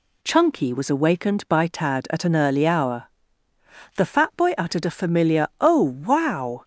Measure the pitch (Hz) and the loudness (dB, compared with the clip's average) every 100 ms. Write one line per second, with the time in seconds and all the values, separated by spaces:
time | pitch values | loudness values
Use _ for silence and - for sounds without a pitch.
0 | _ _ - 320 339 - 135 123 139 139 | _ _ 0 2 2 0 -4 -4 -2 0
1 | 160 175 202 202 - 160 170 - 151 131 | 2 2 -2 -4 0 0 0 -4 -4 -4
2 | - 165 175 160 143 139 156 170 131 120 | -4 -4 0 2 2 2 0 0 -2 -4
3 | - _ _ _ _ _ _ - - - | -12 _ _ _ _ _ _ -20 -12 -4
4 | 180 - 320 - 349 - 165 175 170 - | 0 2 0 0 -2 0 -4 -4 -6 -4
5 | 175 170 165 160 151 _ 320 330 156 127 | 0 2 2 2 -2 _ 2 4 0 -2
6 | 165 294 330 160 123 123 | -2 0 0 -4 -8 -8